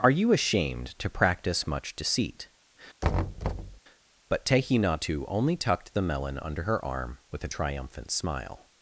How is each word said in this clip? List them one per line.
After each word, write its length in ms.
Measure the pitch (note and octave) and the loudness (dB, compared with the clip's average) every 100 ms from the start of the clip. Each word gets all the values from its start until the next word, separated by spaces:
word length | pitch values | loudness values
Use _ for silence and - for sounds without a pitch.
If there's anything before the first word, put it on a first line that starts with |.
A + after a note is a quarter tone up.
Are 80 | B2+ | 6
you 220 | D3 A3+ | 6 4
ashamed 640 | G3 - G2+ C#2+ B1 A#1+ - | 4 4 2 2 -2 -8 -4
to 140 | G2 | -4
practice 560 | - G2 F2+ F#2 F2 - | 4 4 4 0 0 0
much 280 | C#2+ - | -4 -4
deceit?" 540 | - - - C#2+ - - _ _ _ - - - - G1+ - - - - - - - _ _ _ | -6 -2 0 0 -4 -18 _ _ _ -20 -4 -2 0 -2 -4 -4 -4 -10 -18 -20 -20 _ _ _
But 160 | C#3+ | -2
Tehinatu 800 | - C3 - B2 G2 D#2 - D2+ C2+ | 2 2 4 2 4 0 -2 -4 -2
only 300 | G2+ C#3 F3 | 0 0 0
tucked 360 | - F2+ - | 0 -2 0
the 80 | G2+ | -2
melon 380 | F#2 C#2 C#2 C#2 | 0 0 -4 -6
under 240 | E2 D2+ | -6 -4
her 200 | E2+ A2+ | -2 -2
arm 340 | C#2 C2 B1 B1+ _ | -2 -6 -6 -10 _
with 100 | D2 | -8
a 60 | D2+ | -8
triumphant 640 | - D2 C#2 C2 - - | -4 -4 -4 -8 -12 -6
smile. 580 | - F2+ C#2 G1+ G1+ - _ | -4 -2 -6 -8 -16 -20 _